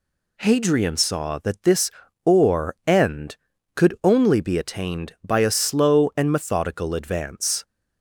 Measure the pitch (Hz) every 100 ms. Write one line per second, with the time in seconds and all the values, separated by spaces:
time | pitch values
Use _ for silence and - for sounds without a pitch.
0 | _ _ _ _ 202 247 214 139 95 80
1 | - 87 76 76 104 - 175 185 - -
2 | _ _ - 185 131 85 78 - - 185
3 | 113 73 73 - _ _ _ - 170 -
4 | 180 247 240 123 95 87 - - 92 85
5 | 82 _ - 113 110 - - 143 147 147
6 | 147 - 147 151 - 90 82 - 82 82
7 | 71 87 71 - - - - _ _ _